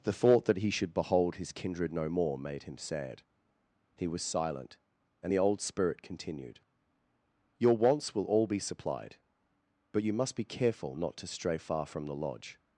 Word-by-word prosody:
The 105 - 0
thought 120 +4 +7
that 110 - +4
he 105 - 0
should 95 -4 -1
behold 90 -2 +3
his - - -8
kindred 85 -3 -4
no 80 -2 -2
more 85 -5 +1
made 70 +1 -8
him - - -13
sad. 65 -3 -6 0.7
He 90 - -3
was 85 +1 -3
silent, 75 -6 -3 0.4
and 90 +3 -1
the 95 - +4
Old 100 +1 +3
Spirit - - -1
continued: 65 -5 -10 1.0
"Your 120 -1 +7
wants 130 +6 +4
will - - 0
all 110 +2 +4
be 100 -2 -1
supplied; - - -5 0.7
but 105 - +1
you 105 0 +1
must 130 +4 -1
be 115 - -3
careful 110 - -1
not - - -4
to - - -10
stray 80 - -2
far 80 -1 -3
from 75 -1 -8
the 70 - -6
lodge. 75 +2 -7
90 Hz, 185 wpm, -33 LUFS, 80-110 Hz, 1.0 s, thought